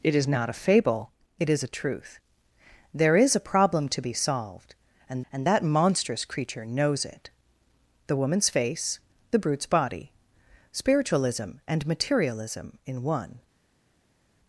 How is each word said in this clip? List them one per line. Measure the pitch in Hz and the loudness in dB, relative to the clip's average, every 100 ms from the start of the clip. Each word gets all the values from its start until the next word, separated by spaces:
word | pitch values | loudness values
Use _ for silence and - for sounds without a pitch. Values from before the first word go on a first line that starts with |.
It | 160 | 2
is | 147 139 | 2 2
not | 135 117 | 0 -2
a | - | -2
fable; | - 214 135 113 - _ _ _ | 4 4 4 -2 -6 _ _ _
it | 156 | 0
is | 151 | 0
a | 127 | -2
truth. | - 143 101 - - _ _ _ _ _ - _ | -6 -6 -6 -12 -20 _ _ _ _ _ -20 _
There | 147 156 | 2 4
is | 170 269 | 6 6
a | 196 - | 2 0
problem | 190 196 165 143 | 4 4 2 -2
to | - | -4
be | 123 | -6
solved, | 117 - 131 104 90 _ - _ _ _ | -4 -2 -2 -6 -14 _ -20 _ _ _
and | 127 127 | -10 -8
and | 135 | -2
that | 139 208 | 2 2
monstrous | 160 151 180 185 - 117 | 4 4 4 2 -4 -6
creature | - - 123 123 | -6 -8 -8 -8
knows | 113 127 147 139 | -6 0 0 0
it! | - - - _ _ _ _ _ _ _ - | -4 -10 -20 _ _ _ _ _ _ _ -4
The | |
woman's | 139 135 190 - | 0 2 0 2
face, | 139 120 165 - - _ _ _ | 0 -2 -4 -8 -8 _ _ _
the | 226 | 0
brute's | 165 139 | 2 -2
body | - 170 127 90 - _ _ _ _ - _ | 0 0 0 -6 -14 _ _ _ _ -20 _
Spiritualism | - - 285 262 147 127 - 101 135 - | -4 2 2 2 0 0 -2 -8 -12 -4
and | 156 | -4
Materialism | 143 165 - 277 143 110 110 - - - | -2 -4 0 2 0 -2 -8 -10 -12 -14
in | - 127 | -10 -6
one! | 131 151 92 120 _ _ _ _ _ _ _ _ _ _ | -4 -4 -6 -16 _ _ _ _ _ _ _ _ _ _